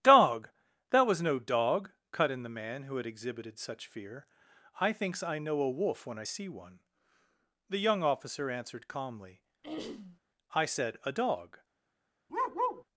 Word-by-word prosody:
"Dog! 270 +1 +10 0.4
that 260 0 +8
was 190 -5 +3
no 150 -6 +2
dog," 120 - +1 0.2
cut 160 -4 +3
in 130 -2 -5
the 115 - -8
man 115 +4 -7
who 135 -1 -6
had 120 -2 -4
exhibited 115 0 -8
such 110 - -8
fear. 115 +7 -13 0.5
"I 195 +4 +4
thinks 200 -4 -3
I 155 -2 -2
know 150 -1 -1
a 135 - +2
wolf 165 +2 -2
when 120 -3 -8
I 110 - -9
see 195 - -6
one." 90 - -15 0.9
The 195 - -1
young 210 -2 +3
officer 140 -1 0
answered 120 -1 -8
calmly, 110 -9 -9 1.1
"I - - +3
said - - -2
a - - -2
dog." - - -2
135 Hz, 155 wpm, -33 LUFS, 115-170 Hz, 1.1 s, Dog